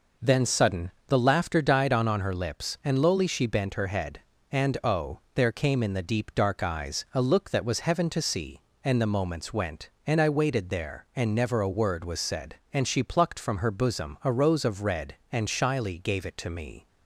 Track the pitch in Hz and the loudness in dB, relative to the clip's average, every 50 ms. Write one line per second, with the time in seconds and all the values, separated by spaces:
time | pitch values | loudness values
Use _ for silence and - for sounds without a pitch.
0 | _ _ _ _ 117 127 127 131 127 - - - 135 107 95 85 87 92 - _ | _ _ _ _ 2 2 4 4 4 0 4 4 4 4 2 -2 -6 -8 -10 _
1 | _ - 143 127 117 135 139 170 175 - - 170 143 139 139 135 135 131 127 113 | _ 0 2 4 4 4 4 4 0 2 0 2 4 4 4 4 4 2 2 2
2 | 113 113 107 104 95 98 92 90 90 80 71 _ - - - - - 147 135 135 | 2 2 0 0 -2 -2 -2 -2 -4 -4 -6 _ -8 -10 -10 -6 -2 0 2 4
3 | 143 170 185 196 190 170 - - 131 110 - 107 98 98 - - 98 92 104 98 | 4 4 4 4 2 0 0 -2 -2 0 0 0 -2 -2 -2 -2 -2 -2 -2 -4
4 | 80 71 71 - _ _ _ _ _ _ - 135 135 139 123 - - 123 101 87 | -4 -4 -10 -14 _ _ _ _ _ _ -2 0 0 0 0 0 0 0 0 0
5 | 73 67 - - _ _ _ 139 127 117 - - - 143 139 127 113 101 95 95 | -2 -6 -8 -12 _ _ _ 2 2 2 2 0 0 2 2 2 0 0 0 -2
6 | 87 - 113 107 107 - _ - 107 101 95 - 98 87 82 78 71 69 67 - | -2 0 -2 -2 -2 -2 _ 2 2 2 2 0 -2 -2 -2 -4 -6 -6 -8 -8
7 | - _ - 131 127 127 160 196 _ - - 147 - 120 113 - - 160 170 180 | -10 _ -2 0 2 4 2 2 _ 0 -4 -2 0 -2 -4 -2 0 -2 0 0
8 | 170 165 - 160 147 - - 98 76 65 67 - _ _ _ _ - 139 127 120 | -2 -2 -2 -2 -2 -2 -4 -4 -6 -8 -12 -18 _ _ _ _ -2 0 2 2
9 | 113 107 104 101 95 90 85 80 - - - 110 92 80 76 - - - _ _ | 2 2 2 0 0 -2 -4 -6 -8 -6 -4 -4 -4 -4 -6 -12 -16 -20 _ _
10 | _ - 156 160 156 156 147 147 151 151 123 110 92 90 98 87 78 71 71 - | _ 0 2 4 4 4 4 2 0 2 0 -2 -2 -2 -4 -4 -4 -6 -10 -14
11 | - _ _ 135 123 110 104 113 123 120 123 113 101 98 90 104 110 101 90 82 | -16 _ _ -2 0 2 2 2 0 2 2 0 0 0 0 0 0 0 0 -2
12 | 90 87 82 - - - 95 80 69 82 - - _ _ - 139 127 - - 135 | -4 -6 -6 -4 -4 -4 -4 -6 -8 -12 -18 -20 _ _ -2 0 0 2 0 0
13 | 120 - - - 170 - - - - - 107 90 101 117 101 98 127 127 107 - | -2 0 2 2 2 2 0 -8 -4 -4 -2 0 -2 -2 0 0 -2 -2 -2 -4
14 | 82 71 73 - - 135 120 120 143 156 165 143 - 120 101 95 104 104 90 80 | -8 -8 -10 -4 -2 -2 0 4 4 4 4 2 0 -2 -2 0 -2 -2 -2 -2
15 | 73 69 - _ _ _ - 117 107 98 - - 139 127 135 135 113 98 87 85 | -6 -10 -14 _ _ _ -2 -2 -2 -2 0 0 0 0 0 -2 -2 -4 -6 -4
16 | - - 101 95 85 87 - - - 90 85 87 78 65 50 - _ _ _ _ | -4 -2 -2 -2 -4 -6 -10 -8 -8 -6 -6 -6 -10 -12 -12 -16 _ _ _ _
17 | _ | _